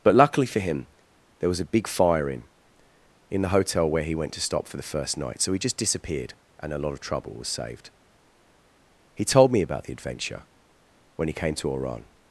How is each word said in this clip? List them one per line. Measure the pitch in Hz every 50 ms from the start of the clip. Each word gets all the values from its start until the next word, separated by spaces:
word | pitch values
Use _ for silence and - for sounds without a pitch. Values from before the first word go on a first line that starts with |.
| _
But | 107 95
luckily | 120 143 147 - 147 135
for | 117 - 110
him | 95 90 76 69 62 - _ _ _ _ _ _ _ _ _ _
there | - 87
was | 90 85
a | 87
big | 73 - 113 95
fire | - - - 95 87 85 80 71 69
in | 65 60 - - _ _ _ _ _ _ _ _ _ _ _ _ _ _ _ _
in | - 95
the | 98 90
hotel | 92 98 95 - - 92 82
where | 78 76 80 76
he | 80 80
went | 80 78 71 -
to | -
stop | - - - 76 -
for | - -
the | 73 - -
first | - 76 71 - -
night, | 76 71 62 - -
so | - 95 95
he | 95
just | - 127 -
disappeared, | - 113 - - 90 - - 80 67 62 - - _ _ _ _ -
and | - 76 76
a |
lot | 73 71 76
of | 69 69
trouble | - - - 67 - - 53
was | 57 60
saved. | - - - 57 58 58 - - - _ _ _ _ _ _ _ _ _ _ _ _ _ _ _ _ _ _ _ _ _ _ _ _ _
He | - 104
told | - - 135 131 131 123
me | 104
about | 82 - 71 57 -
the | - 64
adventure, | - - 64 62 - - - - 50 - _ _ _ _ _ _ _ _ _ _ _ _ _ _
when | - 80 78
he | 76
came | - 87 80 78
to | - - 73
Oran. | 67 65 65 64 60 57 53 - _ _ _ _